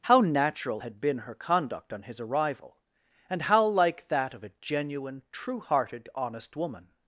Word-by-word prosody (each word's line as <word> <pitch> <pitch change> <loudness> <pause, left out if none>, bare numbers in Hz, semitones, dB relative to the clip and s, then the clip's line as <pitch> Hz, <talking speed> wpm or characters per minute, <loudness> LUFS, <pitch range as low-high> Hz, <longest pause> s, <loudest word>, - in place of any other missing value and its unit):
How 250 +1 +9
natural 145 - +1
had 110 -3 -12
been 145 -3 +1
her 115 +1 -11
conduct 170 +2 0
on 100 - -8
his 120 +2 -10
arrival, 140 +4 -2 0.5
and 180 -3 -3
how 215 +3 +7
like 175 -4 +3
that 130 -4 +1
of 120 - -16
a 105 -3 -13
genuine, 140 -2 -4
true 250 -2 -5
hearted, 120 - 0
honest 115 -3 -5
woman! 120 - -6
140 Hz, 170 wpm, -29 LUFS, 120-170 Hz, 0.5 s, How